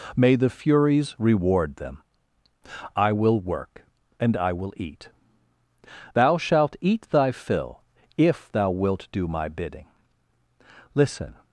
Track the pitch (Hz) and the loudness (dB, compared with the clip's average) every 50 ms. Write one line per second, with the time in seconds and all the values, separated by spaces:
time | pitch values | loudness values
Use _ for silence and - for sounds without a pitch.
0 | - - - - 123 127 131 123 131 123 - - - 156 147 147 147 147 143 147 | -18 -6 0 2 4 4 4 4 2 -2 -2 -2 0 2 4 4 4 4 2 0
1 | 147 - - - 110 113 113 101 87 92 95 90 82 73 69 - - 65 67 - | 0 -4 -6 0 2 2 2 4 2 2 2 2 0 -2 -6 -12 -12 -12 -12 -16
2 | _ _ _ _ _ _ _ _ _ _ _ _ _ - - - - - _ 104 | _ _ _ _ _ _ _ _ _ _ _ _ _ -20 -18 -18 -18 -8 _ 0
3 | 104 107 107 104 110 110 113 110 90 90 85 71 - _ _ - _ _ _ _ | 0 2 2 2 2 2 2 0 -2 -4 -6 -6 -8 _ _ -20 _ _ _ _
4 | _ _ _ _ 120 117 110 - 90 92 90 87 95 98 - - 90 78 73 _ | _ _ _ _ -2 -2 0 0 -2 -2 -2 -4 -8 -10 -10 -10 -12 -12 -12 _
5 | - - _ _ _ _ _ _ _ _ _ _ _ _ _ _ _ - - - | -20 -20 _ _ _ _ _ _ _ _ _ _ _ _ _ _ _ -20 -20 -20
6 | - - - 123 120 143 170 165 - - 170 151 151 147 - - - 185 220 220 | -20 -4 0 2 2 2 2 0 -2 0 2 2 2 0 -2 -2 -2 -2 -2 -2
7 | - _ - 147 131 131 120 - - - 107 82 67 62 64 _ _ _ _ _ | -4 _ 0 2 2 0 -2 -6 -4 -4 -4 -4 -4 -8 -14 _ _ _ _ _
8 | _ _ _ - 151 175 147 - - _ - 110 101 95 90 92 98 98 98 92 | _ _ _ 2 2 2 2 -2 -8 _ -2 0 0 0 0 0 0 -2 -2 -4
9 | - _ - 101 90 82 82 80 78 78 80 95 87 76 - - - _ _ _ | -8 _ -4 -4 -4 -2 -4 -6 -6 -6 -8 -8 -10 -10 -10 -14 -20 _ _ _
10 | _ _ _ _ _ _ _ _ _ _ _ _ _ - - - - _ _ 143 | _ _ _ _ _ _ _ _ _ _ _ _ _ -20 -20 -20 -20 _ _ 0
11 | 143 - - - 80 67 - - _ _ | 2 2 0 -10 -12 -12 -12 -20 _ _